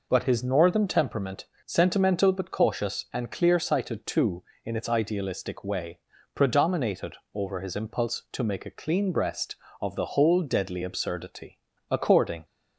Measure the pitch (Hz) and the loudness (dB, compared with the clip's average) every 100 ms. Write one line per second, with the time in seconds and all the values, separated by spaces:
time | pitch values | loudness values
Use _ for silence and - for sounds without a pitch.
0 | _ 123 - 120 123 131 180 196 208 170 | _ 0 2 0 2 4 4 4 0 0
1 | 147 110 95 95 - _ - - 185 190 | 0 -4 -6 -8 -14 _ -2 2 4 4
2 | 190 185 196 190 180 - 117 - 101 - | 2 4 2 2 -6 2 2 2 -4 -4
3 | - 123 120 - 170 175 - 143 - 113 | -8 -6 -6 0 2 2 2 -2 -2 -6
4 | - - 120 87 _ _ - 113 - 117 | -2 2 2 0 _ _ -6 -4 0 -2
5 | 107 104 98 92 - - 101 98 85 - | 0 -2 -2 -4 -8 -6 -4 -4 -4 -12
6 | _ _ _ - 135 143 165 175 117 95 | _ _ _ 0 4 4 2 2 0 -2
7 | 87 - _ 104 98 95 95 104 110 - | -8 -10 _ -6 -4 -4 -4 -6 -4 -2
8 | 117 - _ - 113 98 - - - 180 | -2 -4 _ -4 -2 -2 -6 -10 -2 0
9 | 196 127 90 - - - - - 101 87 | 0 0 -2 -4 -10 -12 -20 -6 -6 -4
10 | 90 - 156 180 151 107 92 90 90 - | -2 4 4 4 2 -2 0 -4 -4 -4
11 | 98 87 90 - 80 _ _ _ _ 135 | -4 -4 -8 -14 -16 _ _ _ _ -2
12 | - 185 107 82 - _ _ | 4 4 4 -4 -10 _ _